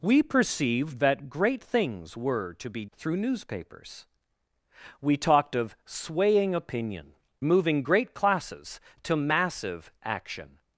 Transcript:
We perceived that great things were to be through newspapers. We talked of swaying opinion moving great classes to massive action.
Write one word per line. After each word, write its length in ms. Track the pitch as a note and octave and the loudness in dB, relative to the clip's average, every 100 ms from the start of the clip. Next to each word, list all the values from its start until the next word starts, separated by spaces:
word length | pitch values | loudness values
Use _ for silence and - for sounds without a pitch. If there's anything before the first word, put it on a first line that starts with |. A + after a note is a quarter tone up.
We 220 | E3+ C#4 | 6 4
perceived 720 | - E3 D3+ - C3 A#2+ D#3 B2+ | 4 2 2 0 0 0 -2 2
that 320 | C#3 C#3 C#3+ | 2 2 -6
great 340 | D3 G3+ C4 | 0 0 0
things 540 | - A#3+ E3 G2 E2 A#2 | -2 0 0 -4 -10 -6
were 360 | B2+ A#2+ F2+ | -2 -2 -4
to 140 | F2 B2 | -8 -10
be 160 | A2 G#2 | -8 -10
through 260 | _ D#3+ F3 | _ -4 -2
newspapers. 880 | A3+ B3+ - G2 - - - - - _ _ _ _ _ _ - - - | -2 -4 -6 -10 -10 -18 -20 -20 -20 _ _ _ _ _ _ -20 -20 -4
We 160 | C#3+ C#3+ | 0 2
talked 380 | E3 D3 - B2 | 6 4 4 -2
of 200 | A2+ - - | -4 -8 -14
swaying 680 | - - D#3+ G#3 G#3 G3 F3 | -12 -6 0 4 4 2 -2
opinion 580 | - A#2+ A2+ F#2 D2 _ _ _ | -4 -4 -4 -6 -12 _ _ _
moving 380 | C#3+ F#3 E3 D3 | 2 4 4 0
great 340 | C3 G3 B3+ | 2 0 0
classes 680 | - G3+ F#3 - D2+ D2+ - - _ | 0 2 2 -4 -14 -16 -18 -20 _
to 100 | - | -2
massive 760 | D#3+ D3 D#3 F3+ - G2+ E2+ - _ | 0 2 2 0 -4 -6 -6 -12 _
action. 560 | A2 G#2 - - D2 C#2 _ | -6 -6 -8 -14 -14 -20 _